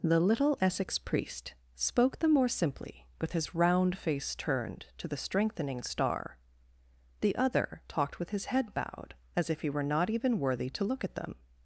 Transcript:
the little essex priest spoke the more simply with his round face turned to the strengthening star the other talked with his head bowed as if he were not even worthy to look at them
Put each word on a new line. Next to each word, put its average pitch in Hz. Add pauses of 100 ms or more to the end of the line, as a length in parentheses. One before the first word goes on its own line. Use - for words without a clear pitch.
the 165
little 233
essex -
priest - (220)
spoke -
the 320
more 285
simply - (140)
with 160
his 165
round 180
face 143
turned 120 (100)
to -
the 147
strengthening 147
star - (840)
the 208
other -
talked -
with -
his 202
head 233
bowed - (220)
as 175
if 160
he 151
were 143
not 151
even 226
worthy 131
to -
look 247
at -
them - (300)